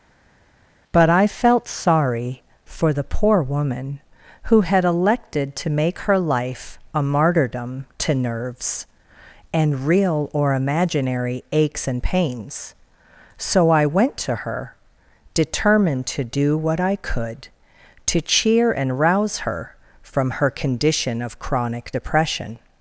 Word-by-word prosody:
But 165 -1 +6
I 185 +4 +6
felt 240 +3 +2
sorry 130 - 0 0.2
for 160 -2 0
the 145 -1 -3
poor 210 +5 +2
woman 140 -1 -4 0.4
who 225 -2 +5
had 185 0 +2
elected 175 - 0
to 165 - -4
make 155 +4 0
her 200 -2 +2
life 130 -8 -3
a 150 - +1
martyrdom 140 -4 0
to 155 - +1
nerves, 125 -1 -4 0.7
and 150 -4 0
real 165 -4 +2
or 145 -2 +1
imaginary 130 -4 -1
aches 155 -2 0
and 125 -1 -3
pains, 130 - -3 0.6
so 175 -4 +3
I 155 -2 +5
went 195 - +1
to - - -2
her, - - -7 0.6
determined 165 - +2
to 140 - -3
do 145 +5 0
what 160 +2 -1
I 190 +2 +1
could 115 - -7 0.6
to 170 - +3
cheer 225 +8 +4
and 135 - -2
rouse 190 +7 +2
her - - -6 0.3
from 130 -2 -2
her 140 -2 +1
condition 130 -3 -1
of 120 -2 -9
chronic 120 -3 -4
depression. 135 -3 -1
150 Hz, 125 wpm, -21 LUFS, 130-175 Hz, 0.7 s, But